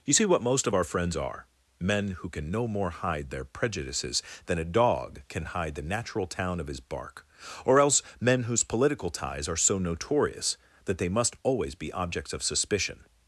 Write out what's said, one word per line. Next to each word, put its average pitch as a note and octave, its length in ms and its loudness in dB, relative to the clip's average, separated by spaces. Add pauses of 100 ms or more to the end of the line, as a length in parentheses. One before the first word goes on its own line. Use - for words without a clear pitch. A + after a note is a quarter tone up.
You D3 100 2
see A3 120 6
what F3+ 160 4
most B2 240 2
of A2 100 2
our F2+ 120 2
friends F2 320 -2
are: - 300 -6 (300)
men G2+ 340 0
who F2+ 180 -10
can D#2 200 -8
no A2+ 200 -2
more G2+ 220 -2
hide D#2 400 -4
their C2+ 120 -8
prejudices C2+ 800 -4 (220)
than F2+ 120 0
a E2 60 -2
dog E2+ 640 2
can D#2+ 200 -6
hide D#2+ 280 -4
the D2 80 -8
natural G2+ 420 -4
town F2+ 360 -4
of D2 80 -6
his C#2 100 -8
bark, - 480 -12 (380)
or C3 160 8
else C#3+ 200 6 (200)
men B2+ 220 4
whose A#2 200 0
political B2 460 2
ties C#2+ 400 -4
are E2+ 80 -2
so - 200 4
notorious, F#2 800 0 (280)
that F#2+ 140 -2
they F2+ 100 0
must A#2 340 0
always B2 320 0
be D2 160 -10
objects E2+ 420 -4
of D#2 100 -6
suspicion. - 600 -2 (240)